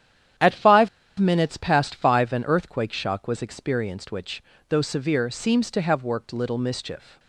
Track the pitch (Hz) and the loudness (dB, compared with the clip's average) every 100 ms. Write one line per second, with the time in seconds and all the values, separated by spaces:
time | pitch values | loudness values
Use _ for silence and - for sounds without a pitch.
0 | _ _ _ _ 180 - 214 208 226 _ | _ _ _ _ 2 4 6 8 6 _
1 | _ - 185 175 160 - - 147 139 - | _ 0 2 4 0 -2 2 2 2 -2
2 | 135 123 120 123 120 170 - - 113 - | 2 2 2 -2 0 -2 -2 -6 -6 -4
3 | 104 98 - 117 120 - - 123 107 92 | -4 -4 -4 -6 -8 -10 -4 -4 -4 -8
4 | - 98 - - _ _ _ 151 147 151 | -8 -10 -10 -16 _ _ _ -2 -2 -4
5 | 139 143 120 - 226 240 226 208 170 151 | -2 -2 -2 -4 0 0 0 -4 0 -2
6 | 123 117 - 120 120 120 123 123 - - | -2 -6 -6 -6 -4 -2 -4 -6 -10 -16
7 | - _ | -16 _